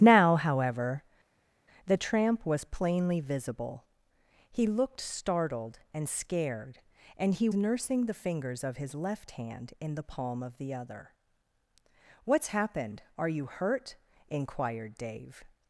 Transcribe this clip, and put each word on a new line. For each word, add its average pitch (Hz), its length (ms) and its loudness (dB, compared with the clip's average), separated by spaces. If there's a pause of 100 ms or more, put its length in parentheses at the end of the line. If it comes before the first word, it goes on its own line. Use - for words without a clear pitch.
Now, 202 320 10
however, 131 680 0 (840)
the 190 100 6
tramp 220 500 2
was 151 160 0
plainly 180 560 0
visible. 127 640 -4 (680)
He 233 160 2
looked 220 360 0
startled 147 800 -2 (120)
and 151 160 -4
scared 131 720 -4 (380)
and 196 180 2
he 226 180 2
nursing 240 520 0
the 220 160 -6
fingers 131 420 -4
of 131 140 -4
his 139 180 -8
left 185 360 -6
hand 120 500 -10
in 156 140 -6
the 151 100 -8
palm 123 360 -6
of 123 160 -10
the 135 160 -8
other. 117 400 -10 (1080)
"What's 285 320 0
happened, 156 480 -2 (160)
are 160 80 -2
you 151 200 -4
hurt?" 226 500 -4 (320)
inquired 117 680 -6
Dave. 123 460 -12 (260)